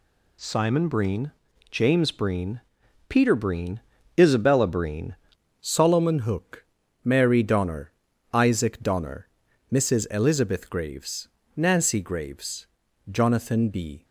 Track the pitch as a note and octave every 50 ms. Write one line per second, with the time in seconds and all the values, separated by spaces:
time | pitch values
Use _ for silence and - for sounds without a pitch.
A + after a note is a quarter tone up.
0 | _ _ _ _ _ _ _ _ - - - A2+ G#2+ A2 B2 D3+ F3 D#3+ B2 A2
1 | G2+ F#2+ G2 G#2 C3+ D3 _ _ _ _ _ _ _ _ - - A2+ B2+ E3 F3
2 | D#3+ - - - G#2+ G2 F2+ F2+ F2+ F#2+ A2+ A#2+ _ _ _ _ _ _ _ _
3 | _ _ - C4 C4+ B3+ F3+ A2+ G#2+ G2 F2 E2+ F2 F2 F#2+ A2 _ _ _ _
4 | _ _ _ - F3+ D#3 C3+ A#2 G#2 C3+ C#3+ B2+ A2 F2+ D#2+ F2+ E2+ D#2 D2+ D#2+
5 | F2 F#2+ F#2+ _ _ _ _ _ _ _ _ _ - - - - D#3+ E3+ F3 E3+
6 | E3+ E3 D#3+ D3 A2 A2 G2+ D#2+ _ _ - - _ _ _ _ _ _ _ _
7 | _ A#2+ B2+ C3+ B2+ B2 B2 A#2+ A2 G2+ A2 G2+ G2 F2 D#2+ D2 C#2 - _ _
8 | _ _ _ _ _ _ - A#2 A#2+ A#2+ A#2+ A2 A#2+ A2 - - - G#2+ F#2+ F2+
9 | D#2+ C#2 C2 - - _ _ _ _ _ _ _ _ _ A#2+ C3+ C3+ - C3+ A2+
10 | - - G#2 G#2 A2 D3 D#3+ C#3+ B2 G2 G2 - - - - F2+ D#2+ D2 C2+ C#2+
11 | - - - - - _ _ _ _ _ _ D3+ D#3 F3+ F#3 E3+ D#3 - - G#2+
12 | F2 - F2+ E2 D2+ C#2 C#2+ - - - - - - _ _ _ _ _ _ _
13 | _ G#2 G2 - A#2 A#2+ A#2+ A2+ - - A#2 A2+ A2+ G#2+ F#2+ F#2+ E2+ D#2 C#2+ -
14 | _ _